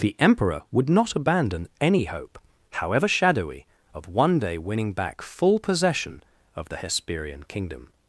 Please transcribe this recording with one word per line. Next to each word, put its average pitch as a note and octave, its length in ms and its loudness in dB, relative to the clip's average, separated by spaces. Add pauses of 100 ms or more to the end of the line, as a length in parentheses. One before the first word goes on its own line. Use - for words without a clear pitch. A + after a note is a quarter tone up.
The G#2 160 2
Emperor G#2+ 540 4
would B2+ 180 2
not A3 280 2
abandon C3 500 0 (140)
any E3 240 4
hope, D#2 340 -10 (320)
however A2 380 0
shadowy, F2+ 580 0 (280)
of D#2 120 -12
one C#3 320 4
day F2 200 -2
winning G#2 340 -2
back F#2 300 -4
full G3+ 360 2
possession E3+ 640 -2 (320)
of E2 140 -8
"the - 80 -10
Hesperian D2+ 680 -6
kingdom". D#2 420 -8 (220)